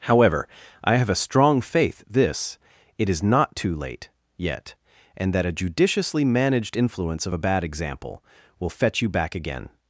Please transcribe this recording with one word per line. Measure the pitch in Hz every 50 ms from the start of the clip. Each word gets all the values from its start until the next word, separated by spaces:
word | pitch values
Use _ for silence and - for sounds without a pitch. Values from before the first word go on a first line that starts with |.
However, | - - 120 120 117 95 78 71 - _ - - - - - _ -
I | - 113
have | 127 127 101
a | 92
strong | - - - - 131 135 151 147 127
faith | - - - 170 147 - - - - _
this | 104 127 127 82 - - - - - _ _ _ _ _ _ _ _
it | - 110 98
is | 92 78 104
not | 104 117 139 147 - _
too | - - 95 82
late, | 76 71 65 60 - - - _ _ _ _ _
yet, | - 87 85 67 - _ - - _ _ _ _ _ _ _ _
and | - 95 95 90
that | 92 87
a | 87
judiciously | 82 - 92 90 80 - 175 196 - 208 180 - - 156 147
managed | 131 120 123 131 135 135 123 107 - -
influence | 120 120 117 - - 90 82 80 - -
of | 95
a | 90 82
bad | 82 95 95 92 85
example | 82 76 73 82 73 67 - - 60 50 - _ _ _ - _ _ _ _
will | 90 82
fetch | - - 131 110 - -
you | 120 107
back | 85 92 80 80 -
again. | 92 80 78 69 64 52 - _ _ _